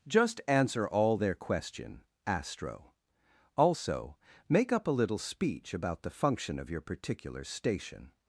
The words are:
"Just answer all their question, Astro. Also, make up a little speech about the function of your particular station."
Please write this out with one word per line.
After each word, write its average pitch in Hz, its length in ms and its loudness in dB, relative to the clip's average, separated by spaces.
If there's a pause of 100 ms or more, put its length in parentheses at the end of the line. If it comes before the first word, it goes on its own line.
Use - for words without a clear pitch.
"Just 226 400 4
answer 135 400 4
all 107 300 4
their 98 200 0
question, - 680 -6 (240)
Astro. 76 680 -6 (640)
Also, 78 600 0 (320)
make 220 240 4
up 220 160 0
a 156 40 2
little 110 260 2
speech - 560 -6
about 87 280 -4
the 87 80 -6
function 110 480 -2
of 67 120 -8
your 80 100 -4
particular 76 640 -8
station." - 680 -6 (160)